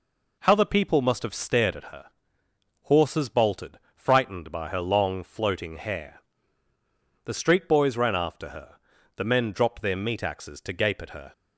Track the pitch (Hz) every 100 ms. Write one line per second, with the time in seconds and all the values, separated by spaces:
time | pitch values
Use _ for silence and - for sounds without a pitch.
0 | _ _ _ _ - 208 208 202 196 156
1 | 127 123 110 - - 123 104 85 - 71
2 | - _ _ _ _ _ _ _ _ 151
3 | 151 156 131 - 110 95 76 - _ _
4 | - 131 127 92 76 82 80 92 90 101
5 | 98 95 90 - 107 90 82 78 107 92
6 | 71 - _ _ _ _ _ _ _ _
7 | _ _ - - - 180 185 156 139 117
8 | 120 92 85 _ 76 78 69 _ _ _
9 | _ - 101 123 117 95 117 - 104 92
10 | 107 113 82 76 - 76 - 90 107 -
11 | 85 76 67 _ _